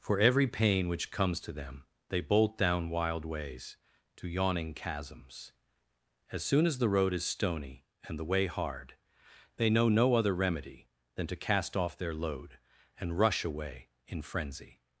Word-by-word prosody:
For 100 -2 0
every 125 +6 +7
pain 100 -5 +2
which 85 -1 -3
comes 90 -4 0
to - - -9
them 70 -1 -11 0.2
they 90 - 0
bolt 110 +2 +3
down 90 -3 +2
wild 85 -1 -1
ways 75 -5 -8 0.4
to - - -9
yawning 90 -3 -1
chasms. 75 -3 -9 0.8
As - - -4
soon 150 +4 +4
as 155 -7 0
the 120 -3 +3
road 95 -1 +3
is 90 -2 -2
stony 75 - -3 0.2
and 80 - -6
the 80 - -6
way 95 +3 +2
hard 85 - -6 0.6
they 115 -1 +3
know 115 +1 +5
no 120 +3 +5
other 105 -4 +3
remedy 90 -9 -3 0.3
than - - -4
to - - -5
cast - - 0
off 85 -2 -1
their 85 -3 -4
load 80 -4 -6 0.4
and 85 +1 -4
rush 110 -3 +4
away 75 -6 -7 0.2
in - - -7
frenzy. 70 -2 -7
90 Hz, 170 wpm, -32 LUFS, 80-105 Hz, 0.8 s, every